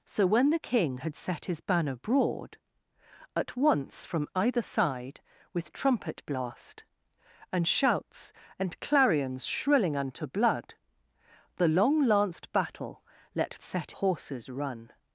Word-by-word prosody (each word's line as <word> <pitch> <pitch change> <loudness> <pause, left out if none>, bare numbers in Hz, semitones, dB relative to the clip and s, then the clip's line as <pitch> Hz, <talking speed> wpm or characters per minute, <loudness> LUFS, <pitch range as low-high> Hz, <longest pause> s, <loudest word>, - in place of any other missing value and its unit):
So 205 - +1
when 230 +9 +5
the 325 +2 +2
King 170 - 0
had 155 +2 -5
set 180 -1 -4
his 170 -4 -3
banner 165 -8 0
broad, 235 - -1 0.8
At - - -3
once 250 - +1
from 155 -4 -2
either 240 +6 +2
side, 130 - -2 0.3
with 175 -1 -4
trumpet 265 -4 -1
blast, 130 -4 -6 0.7
And 175 -2 +1
shouts, 270 +9 +2 0.3
and 190 -2 -2
clarions 150 - +3
shrilling 255 - +3
unto 140 +3 -3
blood, 210 - 0 0.8
The 175 - +4
long 210 - +4
lanced 205 -7 +2
battle - - -3 0.3
let - - -2
set - - -4
horses 150 - -2
run. 125 -4 -6
175 Hz, 125 wpm, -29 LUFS, 140-235 Hz, 0.8 s, when